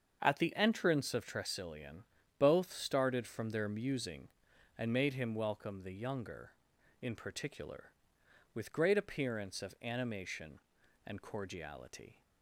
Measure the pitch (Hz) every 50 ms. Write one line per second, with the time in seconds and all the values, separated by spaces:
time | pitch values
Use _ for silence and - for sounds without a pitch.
0 | _ _ _ _ - 143 143 - 170 170 - - 202 226 220 - - 180 160 143
1 | 123 - - 117 - - - 110 95 - - - 92 85 78 76 73 71 73 87
2 | 110 _ _ _ _ _ _ _ 143 143 160 180 180 - - - - - - 139
3 | 131 131 123 123 113 - - - 113 110 107 110 107 104 104 107 117 135 139 123
4 | 113 95 78 69 65 - _ _ _ _ _ - - _ _ - 113 113 117 127
5 | 139 143 131 131 123 117 110 110 110 107 104 - - 107 98 95 90 95 92 98
6 | 117 127 139 131 107 85 76 58 62 - _ _ _ _ _ _ _ _ _ _
7 | - 123 110 - - 101 - - - 143 - - 78 76 71 - - - _ _
8 | _ _ _ _ _ _ - - _ _ _ 117 104 - - 151 160 185 202 202
9 | 196 - - - 139 127 113 107 101 95 - - 101 95 - _ - 120 117 123
10 | 127 120 110 98 90 - - - 82 78 69 - _ _ _ _ _ _ _ _
11 | _ - 101 98 - - - 104 98 92 98 87 78 76 73 65 62 65 - -
12 | 53 - - _ _ _ _ _